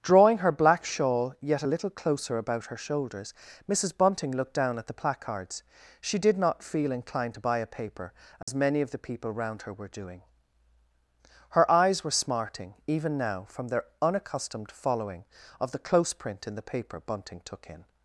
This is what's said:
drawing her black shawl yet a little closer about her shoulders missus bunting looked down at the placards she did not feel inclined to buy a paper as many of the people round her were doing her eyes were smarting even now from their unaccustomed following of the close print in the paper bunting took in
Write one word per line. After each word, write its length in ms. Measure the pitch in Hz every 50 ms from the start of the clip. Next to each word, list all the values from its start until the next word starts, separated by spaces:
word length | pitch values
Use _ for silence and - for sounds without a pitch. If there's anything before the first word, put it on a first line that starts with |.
| -
drawing 360 | - 180 190 202 220 233 196
her 120 | 180 180
black 320 | 151 - 156 156 170 175 -
shawl 520 | - - - 147 131 123 120 123 131 135 _
yet 200 | - 143 151 135
a 60 | 151
little 240 | 143 151 165 - 196
closer 480 | _ - - 165 147 139 - - 123
about 300 | 113 107 120 117 117 107
her 100 | - 123
shoulders 560 | - - - 147 147 139 113 - 98 101 - - - - - - - _
missus 240 | - 202 - - 180
bunting 400 | - - 185 196 196 - - 139
looked 220 | 131 127 131 - _
down 240 | 151 135 127 120
at 100 | 117 110
the 80 | - -
placards 680 | - - 151 131 _ - - 110 98 92 - - - _ _ _ - - - - _
she 180 | - - -
did 200 | 196 185 214 208
not 260 | 190 185 165 - - -
feel 300 | - - 160 147 143 127
inclined 420 | 123 127 - - 135 120 120 107
to 80 | 113
buy 200 | - 120 120 117
a 60 | 113
paper 460 | - - - 117 104 _ - 90 87 _ - - - - _
as 160 | - - 123
many 280 | 135 139 139 143 147
of 80 | 143 123
the 80 | - -
people 340 | - - 123 113 - 113
round 300 | 104 117 117 110 110 104
her 100 | - 113
were 160 | 98 104 104 98
doing 340 | - 107 98 90 90 90 _ _ _ _ _ _ _ _ _ _ _ _ _ _ _ _ _ _ _ _ _ - - - - _
her 200 | - 170 165 -
eyes 340 | 165 170 180 190 190 180 -
were 60 | 156
smarting 640 | - - - - 127 117 110 - - - 95 92 107 _ _
even 300 | - 156 156 151 160 151
now 300 | 139 123 110 98 92 98 -
from 200 | - - 127 117
their 160 | 120 120 - _ _ _
unaccustomed 680 | 151 165 185 196 _ - - 135 - - - 113 107 -
following 540 | - - - 135 123 113 107 101 92 85 104 _ _ - - - - -
of 100 | - 135
the 60 | - -
close 340 | _ - 185 170 170 -
print 340 | - _ - 117 101 101 -
in 100 | 110 104
the 120 | 110 - -
paper 320 | - 123 113 _ - 82
bunting 400 | _ - 107 101 98 - 95 87 _
took 240 | - - - - -
in 160 | 78 82 85 _ _ _